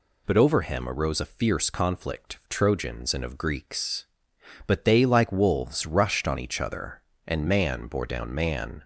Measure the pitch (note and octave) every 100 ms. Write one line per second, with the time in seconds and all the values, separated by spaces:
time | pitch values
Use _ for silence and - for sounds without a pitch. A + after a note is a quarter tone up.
0 | _ _ - G2 D3 D3 D#2 B1+ B1 B1+
1 | D#2 D#2 D#2+ - A#2 E2+ - - F2+ F2+
2 | - - _ - _ - G2+ G2+ B1 A#1
3 | B1 C#2 B1+ C2 D#2+ C#2 _ - - -
4 | - _ _ _ - - - G2 - A2+
5 | B2+ A#2+ A2+ F#2+ G2+ C#2+ B1+ - - E2+
6 | G#2 - - C2+ B1 - - - - -
7 | _ _ - D#2+ D2+ G2+ D#2+ B1 A#1 C2+
8 | A#1+ A#1+ A1+ C2+ E2 C#2 A1 -